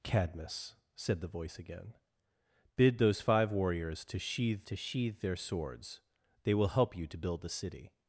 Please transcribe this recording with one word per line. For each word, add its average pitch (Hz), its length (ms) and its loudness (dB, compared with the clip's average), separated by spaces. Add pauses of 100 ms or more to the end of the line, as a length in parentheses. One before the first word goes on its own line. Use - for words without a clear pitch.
"Cadmus," 82 720 -2 (200)
said 92 260 -2
the 92 60 -6
voice 82 320 -8
again, 87 340 -14 (800)
"bid 127 220 6
those 107 240 6
five 110 300 4
warriors 87 540 0
to - 120 -8
sheathe 110 460 -2
to - 120 -8
sheathe 117 440 -4
their 95 180 -2
swords. 73 680 -8 (420)
They 104 120 4
will 104 140 4
help - 260 2
you 85 120 -6
to - 100 -12
build 85 240 -4
the 85 80 -10
city." 78 420 -8 (180)